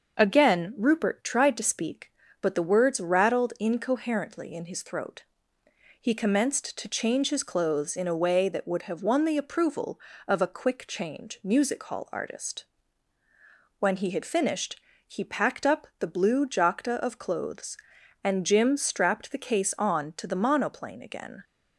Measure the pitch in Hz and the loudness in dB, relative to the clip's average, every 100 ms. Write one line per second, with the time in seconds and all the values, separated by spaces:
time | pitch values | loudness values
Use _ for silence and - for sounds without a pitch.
0 | _ - 208 277 285 175 170 254 240 320 | _ 2 6 8 6 4 0 0 2 2
1 | 202 - - 233 285 226 214 - 160 - | 0 -4 -4 2 2 2 -4 -4 -8 -8
2 | - _ _ _ 196 180 165 208 262 262 | -20 _ _ _ -2 0 2 4 4 2
3 | 170 180 214 247 240 - 220 240 262 254 | 2 4 4 4 0 -2 -2 0 -2 -2
4 | 240 220 160 - 143 170 170 190 - 165 | 0 -4 -4 -10 -10 -10 -10 -10 -8 -8
5 | - - _ _ _ _ _ _ _ _ | -8 -14 _ _ _ _ _ _ _ _
6 | 247 220 214 202 247 - - - 214 - | -4 0 2 2 2 -2 -6 -12 -8 -2
7 | 226 254 277 294 - 175 165 147 143 175 | 0 0 0 -2 -2 0 0 0 -2 -4
8 | 180 165 175 180 190 170 - 175 - 165 | -2 0 2 4 2 -2 -4 -4 -4 -4
9 | 196 269 320 294 285 - 330 - - - | 0 2 2 -2 -2 0 0 0 -6 -8
10 | - - - 185 185 - 254 254 - - | -16 -16 -2 0 0 0 -4 -4 -10 -8
11 | 170 139 - - 185 254 269 - - - | -8 -10 -14 -10 2 2 2 -2 -6 -8
12 | - - - - - - - _ _ _ | -6 -8 -8 -8 -10 -10 -16 _ _ _
13 | _ _ _ _ - _ _ _ 196 190 | _ _ _ _ -20 _ _ _ 0 0
14 | 190 180 - 330 254 - - - _ _ | -2 -2 0 0 0 -2 -6 -10 _ _
15 | _ - - - 214 - 277 302 - _ | _ -8 -8 0 0 2 2 2 -2 _
16 | 180 175 196 262 277 - 175 190 - 240 | -4 2 2 2 0 2 2 2 -4 -2
17 | 247 - - 165 147 - - - _ - | -4 -6 -6 -4 -4 -8 -14 -14 _ -20
18 | - _ 196 196 165 208 240 285 - - | -20 _ 0 0 2 4 4 2 -2 2
19 | 175 214 - 277 - 214 190 - 208 165 | 0 0 -6 -10 -2 0 0 0 0 0
20 | 147 - 180 180 233 294 170 - 113 101 | -4 -10 -4 0 2 2 0 -6 -14 -14
21 | - - - - - _ _ | -12 -12 -12 -16 -20 _ _